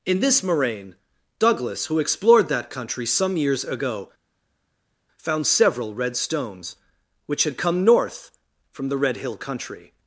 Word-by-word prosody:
In 185 0 0
this 270 +3 +4
moraine, 120 - -2 0.4
Douglas, 220 - +1
who 160 0 -1
explored 220 +9 +5
that 130 -5 -3
country 125 -1 -6
some 190 +10 +1
years 140 -4 0
ago, 110 -8 -5 1.1
found 155 -3 -3
several 115 -4 +3
red 125 +1 -4
stones 105 - -4 0.5
which 145 +2 +1
had 150 -4 -4
come 175 +1 0
north 235 - +3 0.4
from 135 -1 -6
the 140 - -1
Red 135 -3 0
Hill - - -7
country. - - -10
140 Hz, 145 wpm, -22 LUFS, 125-180 Hz, 1.1 s, explored